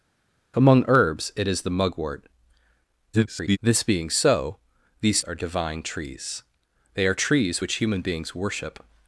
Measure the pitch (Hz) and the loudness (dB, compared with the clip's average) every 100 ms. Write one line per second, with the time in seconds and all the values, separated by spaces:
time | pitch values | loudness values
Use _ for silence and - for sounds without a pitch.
0 | _ _ _ _ _ 123 135 131 117 131 | _ _ _ _ _ 4 6 6 6 4
1 | 87 78 - - 98 92 - 90 95 - | 4 -2 -8 -4 -2 -2 -2 0 -2 -2
2 | 78 71 _ _ _ _ _ _ _ _ | -8 -8 _ _ _ _ _ _ _ _
3 | _ 110 110 - 87 98 113 113 - 92 | _ 0 0 -2 0 2 2 2 2 0
4 | 82 - 151 104 69 - _ _ _ _ | 0 0 2 2 -2 -10 _ _ _ _
5 | 110 101 - 85 87 87 80 80 - - | 0 0 -4 -8 -6 -4 -4 -6 -8 -10
6 | 71 65 - - _ _ _ _ _ - | -10 -12 -12 -12 _ _ _ _ _ -2
7 | 95 95 - 147 95 85 92 - 113 98 | 0 0 0 2 0 -2 -6 -2 -2 -2
8 | 87 82 80 87 101 - 78 - - _ | -2 -4 -6 -6 -6 -6 -10 -12 -20 _